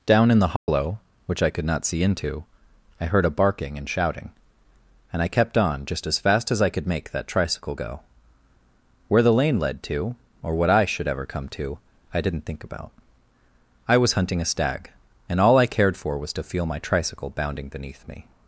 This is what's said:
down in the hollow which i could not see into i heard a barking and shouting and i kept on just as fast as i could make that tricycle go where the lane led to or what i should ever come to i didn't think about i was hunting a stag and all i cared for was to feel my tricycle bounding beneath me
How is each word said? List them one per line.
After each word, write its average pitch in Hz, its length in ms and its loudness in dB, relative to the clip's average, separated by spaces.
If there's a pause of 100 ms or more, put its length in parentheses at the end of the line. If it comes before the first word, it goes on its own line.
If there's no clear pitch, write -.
down 113 240 6
in 113 80 6
the 92 100 4
hollow 78 500 -2 (280)
which 90 160 0
i 80 80 2
could 80 140 -6
not 80 200 -2
see 82 160 -2
into 80 420 -2 (560)
i 85 60 -4
heard 95 200 2
a 82 40 4
barking 76 480 0
and 71 100 -8
shouting - 440 -4 (840)
and 85 80 -2
i 87 60 0
kept 117 320 2
on 73 260 0
just 85 220 -6
as 78 100 -2
fast 104 320 2
as 113 100 0
i 98 120 2
could 80 160 -4
make 85 240 -4
that 67 160 -6
tricycle 80 480 -2
go 65 280 -8 (1080)
where 113 140 6
the 113 100 6
lane 127 260 2
led 67 260 -2
to 87 300 -4 (260)
or 82 140 -4
what 85 160 4
i 104 140 6
should 73 240 -4
ever 67 160 -4
come 69 240 -8
to 71 300 -8 (360)
i 85 60 0
didn't 82 240 -4
think - 180 -8
about - 300 -14 (960)
i 120 80 6
was 123 160 4
hunting 90 280 0
a 85 40 -2
stag - 460 -4 (380)
and 90 120 0
all 117 160 6
i 123 100 4
cared 98 300 2
for 73 200 -4
was 73 180 -8
to 82 100 -6
feel 87 220 -4
my 76 120 -4
tricycle - 520 -2
bounding 71 360 -6
beneath 69 400 -14
me - 220 -16 (180)